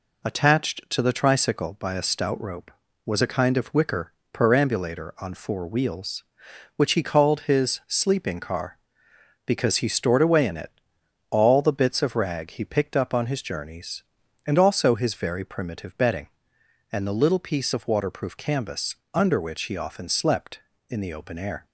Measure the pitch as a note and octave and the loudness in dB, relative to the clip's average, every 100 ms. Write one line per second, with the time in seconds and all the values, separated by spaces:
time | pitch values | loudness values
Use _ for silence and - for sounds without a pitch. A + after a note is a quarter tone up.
0 | _ _ A2 - D3 D#3 - - _ - | _ _ -8 2 4 4 2 -10 _ 0
1 | A#2+ A#2+ C#3 C3+ - - E2 G2+ F#2+ F#2+ | 0 2 2 2 0 -2 -6 -6 -6 -4
2 | - - F#2 A#2 G#2 F2 - _ _ _ | -4 -4 -4 -4 -8 -10 -14 _ _ _
3 | - G#2 B2 - B2+ B2+ - D3 D#3+ F#2+ | -4 0 0 2 2 2 0 0 0 -4
4 | E2 _ _ - A#2 B2+ C#3 G#2 F2 E2+ | -6 _ _ 2 4 6 4 0 -4 -8
5 | D#2+ - F#2+ F2 - G2 E2+ A2+ B2+ F2 | -12 -10 -10 -8 -6 -6 -4 -4 -4 -4
6 | - - _ _ - - - - C#3+ - | -8 -10 _ _ -20 -20 -16 -2 0 0
7 | - D3+ D3 D3+ - C#3 C3 - _ - | 2 4 4 2 2 2 2 -4 _ -4
8 | G3 G3 - F2 - F2+ F2 - _ _ | 0 0 -2 -6 -4 -6 -6 -14 _ _
9 | _ _ _ _ - A#2 A#2 - A2+ - | _ _ _ _ -4 0 0 0 -2 0
10 | C3 B2+ E3 D#3+ A#2+ E2 D#2+ _ _ _ | 2 4 6 4 2 -4 -10 _ _ _
11 | _ _ _ A2 A2+ C3+ D3+ C#3 B2+ - | _ _ _ 4 6 8 4 2 0 2
12 | C#3 A#2 F#2+ E2+ E2 - G#2+ - D3 C#3+ | -2 0 -2 -4 -8 -8 -2 -2 0 -2
13 | B2+ A#2+ A#2+ C3+ - E2 D2 E2 - - | 0 -2 -2 -6 -6 -8 -8 -12 -14 -16
14 | _ _ _ _ - D3 F#3+ - C3+ G#2+ | _ _ _ _ 0 4 4 4 2 2
15 | A#2+ - F2 F2+ F#2+ - F2 E2 F#2 - | -2 -2 -6 -6 -8 -6 -8 -8 -12 0
16 | B2 F2 D2 _ _ _ _ _ _ G#2+ | 0 0 -10 _ _ _ _ _ _ -4
17 | G2 G2+ D3+ F#3 - D3 - B2+ - G#2+ | -2 2 2 2 -2 -4 -2 -4 0 0
18 | F#2+ - F#2+ - - D3 G2 C#2 - - | 0 -6 -10 -6 -4 -2 -4 -8 -8 -10
19 | _ E3 G3 B2 D#2+ D#2+ - F#2 D#2 - | _ 0 2 0 -2 -8 -6 -6 -6 -10
20 | F2 - D#3+ G2 - - _ _ _ A2 | -6 -2 0 0 -4 -20 _ _ _ -6
21 | F#2+ D#2 D2+ E2+ G2+ D#2+ _ | -6 -8 -10 -8 -6 -8 _